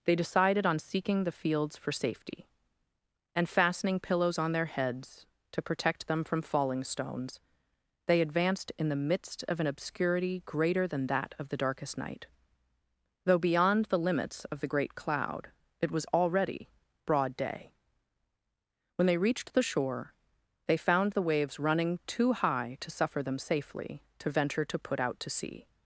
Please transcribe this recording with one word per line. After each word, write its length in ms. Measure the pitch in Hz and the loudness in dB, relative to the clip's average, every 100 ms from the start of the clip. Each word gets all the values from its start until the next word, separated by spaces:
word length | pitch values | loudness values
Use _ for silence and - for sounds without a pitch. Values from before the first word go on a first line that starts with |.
They 100 | - | 4
decided 500 | 170 170 190 190 202 | 2 4 4 4 4
on 140 | 190 160 | 2 0
seeking 440 | - 190 196 196 | -2 -4 0 0
the 80 | 180 | 0
fields 460 | - 160 151 151 - | -2 0 0 -2 -4
for 140 | - | -6
safety: 560 | 147 127 - - - - _ _ _ _ _ _ _ _ | -2 -2 -4 -12 -14 -18 _ _ _ _ _ _ _ _
and 120 | 170 170 | -2 0
fastening 520 | - 175 180 196 185 | 2 2 2 -2 -2
pillows 400 | - 175 175 170 | 0 2 2 0
on 120 | 160 | 0
their 140 | 165 | 0
heads, 600 | 165 - 131 127 135 - - _ _ | -2 -2 -2 -4 -10 -20 -20 _ _
to 100 | - | -8
protect 460 | - 165 165 - - | -4 0 0 -2 -4
them 160 | 160 | -4
from 180 | 156 160 | 0 -2
falling 420 | - 147 135 131 | 0 0 0 -2
stones, 560 | 131 - 135 123 127 - _ _ _ _ _ _ - | -6 -6 -6 -6 -8 -12 _ _ _ _ _ _ 2
they 120 | 170 | 2
advanced 520 | 156 160 180 190 - - | 4 2 0 0 -6 -2
in 100 | 156 | -2
the 60 | |
midst 480 | 143 143 185 - - | 0 0 -2 -2 -10
of 160 | - 165 | -6 0
an 80 | 156 | 0
obscurity 760 | 139 - - 180 180 185 185 - | -2 -12 0 2 2 0 -4 -4
greater 400 | 151 165 180 185 | 0 2 2 0
than 180 | 143 | -2
that 300 | 131 135 - - | 0 0 -2 -8
of 120 | 139 | -6
the 80 | 139 | -2
darkest 400 | 135 131 143 - | -2 -2 -8 -8
night 280 | - - - _ _ _ _ _ _ _ _ _ | -8 -10 -16 _ _ _ _ _ _ _ _ _
though 140 | 185 180 | 2 4
beyond 480 | 170 170 180 208 | 4 6 6 4
the 140 | 220 180 | 2 2
limits 460 | 170 156 - - | 2 0 -2 -8
of 160 | - 143 | -10 -6
the 60 | 147 | -2
great 280 | 143 139 | 0 -2
cloud 540 | - - 147 - - - _ _ _ | -4 -4 -2 -2 -6 -12 _ _ _
it 120 | 165 | -2
was 160 | 160 - | -2 0
already 560 | 170 175 185 185 - - _ _ _ | 2 2 2 0 -4 -14 _ _ _
broad 320 | - 151 131 131 | 0 2 2 -2
day. 340 | 131 - - _ _ _ _ _ _ _ _ _ _ _ _ | -6 -6 -14 _ _ _ _ _ _ _ _ _ _ _ _
When 100 | - | 0
they 140 | 180 170 | 2 4
reached 340 | 170 151 - | 2 0 0
the 80 | - | 0
shore, 540 | 254 151 135 123 - _ _ _ _ _ | 0 0 0 -4 -8 _ _ _ _ _
they 100 | - | 0
found 380 | 160 - 180 202 | 2 4 4 4
the 80 | 202 | 2
waves 380 | 170 151 143 - | 2 2 0 0
running 400 | 151 160 170 175 - | 2 2 2 -2 -6
too 260 | - 247 | 0 2
high 440 | 233 175 127 120 131 | 2 0 0 -4 -8
to 100 | - | -12
suffer 320 | - 156 147 | -2 -2 0
them 160 | 135 135 | -2 -4
safely 640 | - 156 - - - 147 _ _ | -2 -2 -2 -10 -8 -12 _ _
to 140 | - | -2
venture 340 | 147 147 - | 0 0 -2
to 140 | 151 151 | -2 -6
put 200 | - 135 | -4 -2
out 200 | 123 - | -2 -4
to 100 | - | -8
sea. 380 | - - - - _ | -8 -8 -12 -18 _